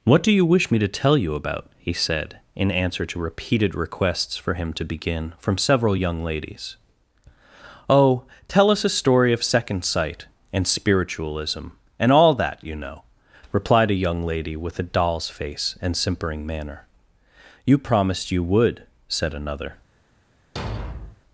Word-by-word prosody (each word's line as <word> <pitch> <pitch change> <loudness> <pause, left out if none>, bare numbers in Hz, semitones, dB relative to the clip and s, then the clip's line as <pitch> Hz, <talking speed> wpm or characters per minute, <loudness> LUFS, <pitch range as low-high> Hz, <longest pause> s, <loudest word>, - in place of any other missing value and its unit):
"What 140 +9 +6
do 220 - +5
you 190 -4 +5
wish 175 -2 +4
me 115 - +4
to 105 - +2
tell 135 +9 +3
you 80 - 0
about?" 75 - -6
he - - -5
said - - -2 0.2
in 95 0 0
answer 90 -2 -1
to 85 +2 -8
repeated 90 +4 -1
requests - - -2
for 90 - -4
him 85 -2 -6
to 80 +2 -5
begin, 80 +1 -6
from 95 0 -2
several 115 -2 +3
young 85 -3 -2
ladies. 80 -2 -7 1.1
"Oh, 135 -2 +6 0.2
tell 200 +2 +6
us 210 0 +2
a - - +3
story 125 -10 +4
of 115 - -2
second 110 -7 0
sight, 90 - -2 0.3
and 95 -2 -1
spiritualism, 80 -6 -1 0.3
and 115 +4 +4
all 155 0 +8
that, - - -3
you 80 -1 -9
know," 70 -4 -12 0.5
replied 110 +2 +4
a 95 -2 0
young 85 -1 -2
lady 80 -1 -5
with 85 +1 -8
a 90 - -2
doll's 85 -2 -1
face 75 0 -5
and 90 -1 -2
simpering 85 -5 -3
manner. 75 -2 -9 0.8
"You 135 +2 +6
promised 95 -7 0
you 90 -2 0
would," 105 +7 +2 0.2
said - - -2
another. 70 -1 -8
90 Hz, 155 wpm, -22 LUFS, 80-120 Hz, 1.1 s, all